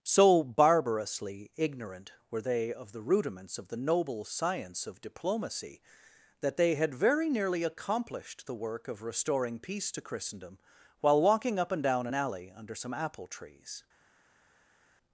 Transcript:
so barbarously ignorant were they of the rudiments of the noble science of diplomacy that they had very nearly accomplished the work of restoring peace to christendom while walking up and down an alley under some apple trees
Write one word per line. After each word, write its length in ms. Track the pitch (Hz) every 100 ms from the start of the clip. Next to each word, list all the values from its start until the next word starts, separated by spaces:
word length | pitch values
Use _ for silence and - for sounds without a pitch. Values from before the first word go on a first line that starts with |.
so 400 | - - 196 175
barbarously 1080 | 135 117 151 165 127 110 104 - 101 98 104
ignorant 580 | - 160 135 107 92 98 - _
were 100 | 113
they 320 | 117 120 113
of 180 | 113 107
the 120 | 110
rudiments 560 | 110 202 147 92 95 -
of 80 | 95
the 100 | 117
noble 480 | 139 175 151 110
science 640 | 104 - 170 185 92 87 -
of 140 | 92
diplomacy 800 | - - 175 220 165 - - - _ - - _ _ _
that 160 | 143 -
they 160 | 170
had 220 | 147 156
very 340 | 127 208 294 320
nearly 340 | 240 196 180
accomplished 840 | 165 - - 226 233 110 - - -
the 80 |
work 320 | 117 110 113 -
of 160 | 107
restoring 560 | 113 - - 135 123 117
peace 320 | - 202 -
to 120 | -
christendom 580 | - 120 - 101 90 92 _ _ _ _
while 200 | 147 147
walking 380 | 175 220 247 196
up 120 | 175
and 120 | 175
down 240 | 135 127
an 80 | 120
alley 380 | 139 139 95 92
under 240 | 101 107
some 180 | 107 123
apple 340 | 127 156 - 90
trees 560 | - 78 71 - - _ _ _ _ _ _ _ _ _ _ _ _ _